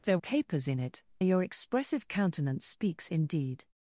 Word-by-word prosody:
'There 190 Hz, -2 st, +4 dB
papers 175 Hz, -, -1 dB
in 130 Hz, -2 st, 0 dB
it,' 125 Hz, 0 st, -5 dB, 0.2 s
your 185 Hz, 0 st, +5 dB
expressive 260 Hz, +6 st, 0 dB
countenance 165 Hz, -9 st, 0 dB
speaks 190 Hz, -7 st, 0 dB
indeed! 150 Hz, -6 st, -1 dB
175 Hz, 140 wpm, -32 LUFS, 140-200 Hz, 0.2 s, your